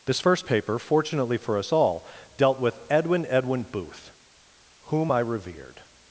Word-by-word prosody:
This 130 -1 +1
first 185 +2 +2
paper, 110 -2 0
fortunately 150 -4 0
for 110 -3 -2
us 100 - -5
all, 160 - +3 0.3
dealt 135 -1 +3
with 120 -2 0
Edwin 165 +3 +2
Edwin 130 -1 0
Booth, - - -11 0.7
whom 155 +1 -1
I 120 - +3
revered. 110 -8 -8
130 Hz, 145 wpm, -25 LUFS, 115-155 Hz, 0.7 s, all